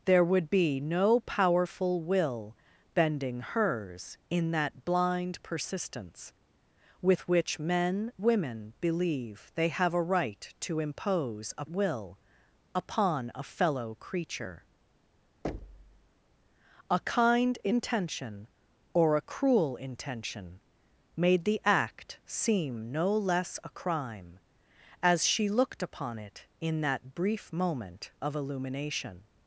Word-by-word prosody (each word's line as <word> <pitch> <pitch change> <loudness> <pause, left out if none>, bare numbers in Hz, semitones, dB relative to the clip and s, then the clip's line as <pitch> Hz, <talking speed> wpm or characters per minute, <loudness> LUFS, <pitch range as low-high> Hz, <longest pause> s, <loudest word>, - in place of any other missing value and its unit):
There 185 -2 +8
would 180 -2 +3
be 165 -8 +3
no 185 - +4
powerful 180 -2 +2
will 145 - -1 0.4
bending 145 -7 +1
hers 115 - -2
in 170 -1 +1
that 150 -5 -1
blind 180 +1 0
persistence 150 - -6 0.7
with 185 -1 +3
which 170 -2 +2
men 180 +7 0
women 140 - 0
believe 160 - -2
they 165 0 +2
have 175 +1 +1
a 175 - +3
right 170 - -1
to 160 -2 -2
impose 145 - -2
a 145 - -6
will 150 - -2 0.5
upon 180 - 0
a 140 - -7
fellow 135 - -1
creature. 150 - -7 2.2
A 180 - +5
kind 240 +1 +4
intention 170 - -1 0.4
or 160 -3 +5
a - - 0
cruel 200 - +2
intention 115 -8 -8 0.5
made 175 +1 +4
the 215 0 +2
act - - +2
seem 135 - -1
no 180 +9 +1
less 180 -3 0
a - - -10
crime 115 - -5 0.6
as 175 -2 +5
she 215 -2 +4
looked 245 -1 +1
upon 120 -9 -6
it 105 -1 -14
in 160 -1 -1
that 135 -3 -2
brief 205 +4 -2
moment 135 - -3
of 145 +2 -3
illumination. 135 -7 -4
165 Hz, 110 wpm, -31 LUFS, 130-180 Hz, 2.2 s, There